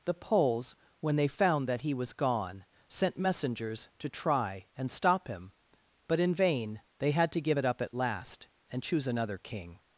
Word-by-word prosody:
The 175 - +1
Poles, 135 - +2 0.2
when 150 -1 +1
they 145 -1 +4
found 145 -2 +3
that 125 -2 0
he 150 0 -1
was 125 -3 -4
gone, 105 - -1 0.2
sent 190 -2 -1
messengers 120 -12 -2
to 150 - -5
try 115 - -1
and 130 0 -4
stop 180 +6 +3
him, 95 +1 -10 0.5
but 165 0 +2
in 180 0 +4
vain; 125 - +1 0.2
they 145 +2 +3
had 165 +1 +4
to 170 - 0
give 155 -1 +2
it 140 - +1
up 125 -1 +1
at 120 - -5
last, 120 -7 -3 0.2
and 125 +1 -5
choose 155 -5 0
another 115 -5 -1
king. 90 -4 -11
130 Hz, 185 wpm, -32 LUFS, 115-160 Hz, 0.5 s, they